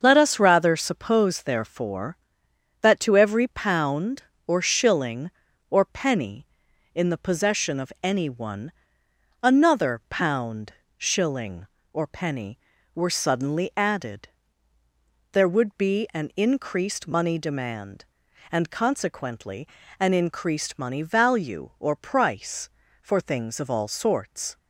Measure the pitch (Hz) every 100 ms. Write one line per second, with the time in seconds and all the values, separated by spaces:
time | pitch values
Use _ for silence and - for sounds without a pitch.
0 | 247 285 294 - 196 170 170 160 - 170
1 | - 226 202 - - 120 110 - 110 95
2 | 113 - _ _ _ _ _ _ 220 -
3 | - 196 208 220 247 - 214 170 147 143
4 | 202 269 _ _ - 175 - - 240 170
5 | 127 117 160 _ _ _ _ 190 190 -
6 | 269 220 104 101 - _ _ _ _ -
7 | 175 165 - 165 202 208 - 139 131 -
8 | 185 196 156 120 110 101 135 _ _ _
9 | _ _ _ _ 254 262 330 269 143 117
10 | _ - 165 139 117 110 107 _ _ _
11 | - - 165 131 110 87 101 _ _ 147
12 | 156 - 175 139 101 117 _ _ _ -
13 | 175 - 160 127 139 151 185 - 202 202
14 | 120 101 - _ _ _ _ _ _ _
15 | _ _ _ 196 185 196 220 - 196 196
16 | 226 160 151 - 214 269 - 190 190 -
17 | - 160 170 165 156 143 123 113 98 95
18 | _ _ _ _ - 165 165 - 233 285
19 | 175 - 131 117 104 98 151 - - -
20 | 190 180 175 - 175 151 - - 127 135
21 | 160 220 240 247 143 85 65 _ 147 147
22 | - 269 202 101 - - - _ _ _
23 | - 196 - 131 113 - 135 117 107 -
24 | 226 143 92 - - -